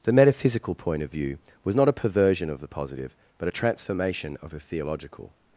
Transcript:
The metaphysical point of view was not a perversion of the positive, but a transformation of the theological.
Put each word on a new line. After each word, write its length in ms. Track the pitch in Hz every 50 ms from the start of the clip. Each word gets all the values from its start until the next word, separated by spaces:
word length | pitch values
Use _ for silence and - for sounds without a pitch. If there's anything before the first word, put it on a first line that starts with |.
| _
The 100 | 113 117
metaphysical 600 | 135 135 143 135 - - 131 117 117 - - 85
point 300 | - - 87 80 76 76
of 80 | 69
view 260 | - 76 73 69 71 71 _ - _ _ _
was 120 | 95 101
not 120 | 131 139
a 60 | 123 110
perversion 560 | - - 107 90 101 98 98 95 85 90 78
of 100 | 73 65
the 80 | 73
positive, 480 | 69 - 76 71 67 67 64 65 64 _ _ _ _ _
but 100 | _ 85
a 40 | 87
transformation 880 | - - 120 117 - - - - 101 90 92 95 90 - - 76 71 -
of 100 | - 78
the 100 | 80 73
theological. 760 | - - 87 80 73 76 78 73 71 - - - 50 50 _ _ _ _ _